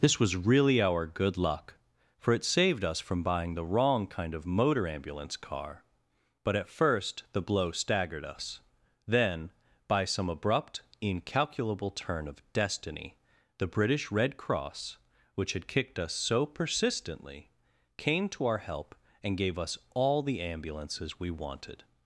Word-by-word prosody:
This 145 -1 +7
was 95 -4 +2
really 135 0 +8
our 85 -4 +3
good 95 +4 0
luck, 90 -4 -1 0.4
for 120 - +3
it 115 - +1
saved 180 0 +5
us 80 - 0
from 90 -2 -2
buying 85 -1 0
the 85 0 -5
wrong 120 +3 +3
kind 85 -3 -6
of 80 +2 -8
motor 100 - +3
ambulance 75 -1 -7
car. - - -9 0.6
But - - +1
at - - 0
first - - +2
the - - 0
blow 95 -4 +1
staggered 80 - 0
us. 65 -2 -8 0.4
Then, 100 -8 +2 0.4
by 100 -2 +3
some 95 0 0
abrupt, 85 -3 0 0.2
incalculable 105 - -1
turn 85 -6 -5
of 70 - -13
destiny, - - -2 0.4
the 95 - 0
British 105 - +2
Red 105 +2 +2
Cross, - - -4 0.4
which - - -1
had - - -6
kicked - - 0
us - - -3
so 120 +6 +2
persistently, 160 - -2 0.5
came 170 +7 +2
to 140 -9 -2
our 110 -2 +2
help 90 - -9 0.3
and 100 -2 -2
gave 95 -2 0
us 85 0 -3 0.2
all 140 +3 +3
the 135 -7 -2
ambulances 80 -3 -6
we 90 -1 -4
wanted. 75 -5 -9
95 Hz, 150 wpm, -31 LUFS, 85-125 Hz, 0.6 s, really